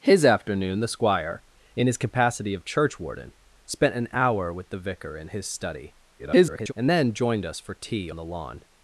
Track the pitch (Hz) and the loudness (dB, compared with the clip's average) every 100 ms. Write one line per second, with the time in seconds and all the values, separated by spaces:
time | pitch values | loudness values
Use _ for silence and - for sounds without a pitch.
0 | - 190 143 104 - 98 95 98 113 - | 6 8 8 6 2 -2 0 -2 -4 0
1 | 110 92 80 101 _ _ _ - 127 120 | 2 2 -2 -10 _ _ _ 0 0 2
2 | 113 123 120 - 104 95 - - 151 - | -2 2 2 0 -6 -6 -4 0 0 -2
3 | 80 57 62 _ _ _ - - 143 120 | -10 -10 -14 _ _ _ -14 0 0 2
4 | 117 123 127 104 87 90 92 98 92 90 | -2 0 2 2 -2 -6 -10 -8 -8 -8
5 | 80 78 78 104 - - 90 73 76 _ | -10 -12 -8 -8 -8 -8 -8 -8 -14 _
6 | _ _ - 175 180 - 104 - 127 175 | _ _ 4 6 6 2 -8 -2 2 2
7 | 127 107 120 110 87 - - 95 - 110 | 2 0 0 0 -4 -8 -12 -14 -6 -6
8 | 85 82 82 87 69 58 _ _ | -6 -10 -10 -10 -10 -14 _ _